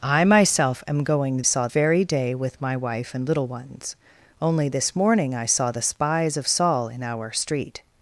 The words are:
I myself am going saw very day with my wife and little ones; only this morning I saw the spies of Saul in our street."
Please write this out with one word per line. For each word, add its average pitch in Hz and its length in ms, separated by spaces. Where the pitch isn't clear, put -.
I 147 220
myself 185 600
am 147 160
going 135 400
saw 123 260
very 156 380
day 131 320
with 127 260
my 131 140
wife 120 400
and 127 120
little 147 200
ones; 127 480
only 160 280
this 135 260
morning 185 400
I 117 120
saw 120 260
the 117 100
spies 156 560
of 135 80
Saul 147 420
in 120 140
our 113 300
street." - 500